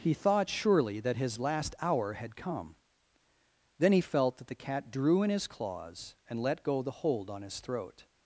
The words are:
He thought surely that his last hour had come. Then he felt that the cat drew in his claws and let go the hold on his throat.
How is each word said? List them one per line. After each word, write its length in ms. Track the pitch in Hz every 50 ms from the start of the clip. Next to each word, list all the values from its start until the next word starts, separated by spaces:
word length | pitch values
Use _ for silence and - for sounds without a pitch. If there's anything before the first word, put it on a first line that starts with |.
He 140 | - 170 151
thought 340 | - - 202 202 208 190 -
surely 500 | - - - 220 196 165 127 107 101 107
that 160 | 110 123 120
his 200 | 110 135 123 107
last 380 | 117 123 143 156 156 147 - - -
hour 340 | 160 175 170 127 104 101 107
had 220 | - 117 113 110
come. 400 | - - 185 165 117 85 78 82 _ _ _ _ _ _ _ _ _ _ _ _ _ _ _ _ _ _ _ _
Then 140 | - 151 196
he 100 | 202 185
felt 360 | 165 - - 147 131 127 127
that 100 | - 123
the 80 | - 127
cat 340 | _ - - 135 143 139 120
drew 320 | 107 135 135 151 170 190
in 80 | 208 208
his 160 | 202 196 -
claws 720 | - - - 117 98 90 87 82 85 85 - - - - _ _
and 140 | - 120 117
let 220 | 117 131 156 156 _
go 180 | 147 139 135
the 240 | 123 135 127 - -
hold 240 | 160 131 107 95 104
on 140 | 101 101 101
his 160 | 98 - -
throat. 460 | - - 127 117 95 90 - - - _ _ _ _